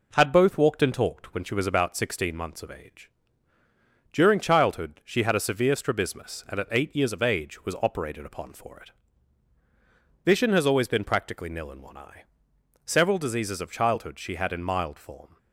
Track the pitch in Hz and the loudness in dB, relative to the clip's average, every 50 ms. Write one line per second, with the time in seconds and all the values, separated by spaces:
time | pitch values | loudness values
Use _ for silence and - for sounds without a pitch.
0 | _ _ - - 147 143 135 175 185 190 - - 147 151 - - 147 131 123 - | _ _ 4 4 4 6 6 6 6 6 4 4 2 2 4 4 0 2 2 0
1 | 117 87 - - - - _ 90 90 - 110 98 92 95 92 90 90 - - - | -2 -2 -2 -6 -20 -10 _ -10 -8 -4 -4 -2 -2 0 2 2 0 0 -2 -6
2 | 113 - - - 98 87 82 85 82 82 82 - - - 71 - - - _ - | -6 -6 -2 -4 -4 -4 -2 -6 -8 -10 -10 -14 -16 -16 -16 -20 -20 -20 _ -20
3 | - _ _ _ _ _ _ _ _ _ _ _ _ _ _ _ _ _ _ _ | -20 _ _ _ _ _ _ _ _ _ _ _ _ _ _ _ _ _ _ _
4 | _ _ - - 160 202 214 160 - - 165 165 139 104 - - 82 76 - - | _ _ 0 4 4 4 4 2 2 4 4 4 4 2 0 -4 -10 -10 -10 -20
5 | _ - - 123 107 113 107 101 - - 104 98 120 131 143 - - - 123 104 | _ -4 -2 0 0 2 0 0 0 -2 -2 0 0 0 0 0 -2 -4 -2 -2
6 | 92 82 - - - - - - - - 101 98 98 - 113 120 147 - _ 143 | -2 -4 -6 -14 -16 -16 -16 -16 -12 -8 -6 -6 -6 -2 -2 -2 -2 -2 _ -2
7 | 139 120 104 87 120 123 107 82 76 71 - - _ - 92 - - 113 _ 98 | -2 -2 0 -2 0 0 0 -2 -4 -10 -16 -10 _ -8 -4 -2 -2 -2 _ -4
8 | 82 76 71 73 73 76 - - - - - - - - - - - - _ _ | -6 -6 -8 -12 -14 -14 -14 -14 -14 -14 -16 -20 -20 -20 -20 -20 -20 -20 _ _
9 | _ _ _ _ _ _ _ _ _ _ _ _ _ _ _ _ _ _ _ _ | _ _ _ _ _ _ _ _ _ _ _ _ _ _ _ _ _ _ _ _
10 | _ _ _ _ _ 165 202 - 247 233 196 180 143 139 139 135 123 - - 110 | _ _ _ _ _ 2 4 4 4 2 2 4 4 4 4 2 2 2 -2 -4
11 | 101 - 110 98 - - 92 - 87 85 82 82 78 69 67 67 67 - - 69 | 0 0 -2 -2 -2 -6 -12 -10 -10 -8 -8 -8 -10 -10 -14 -18 -18 -18 -18 -20
12 | 69 - - - - _ _ _ _ _ _ _ _ _ _ _ _ - - 156 | -20 -20 -20 -20 -20 _ _ _ _ _ _ _ _ _ _ _ _ 0 2 2
13 | 170 185 202 180 151 123 110 117 110 98 101 87 90 - - - 117 117 113 117 | 4 4 2 -2 -2 -2 -2 -2 -4 -4 -4 -6 -8 -10 -2 0 0 0 0 -2
14 | - 80 73 - - - 92 82 92 90 90 87 90 90 92 92 87 76 73 - | -4 -12 -14 -12 -10 -10 -6 -4 -4 -4 -4 -4 -4 -2 -2 -2 -2 -4 -8 -16
15 | - - 71 71 71 _ - _ _ _ | -20 -20 -20 -20 -20 _ -20 _ _ _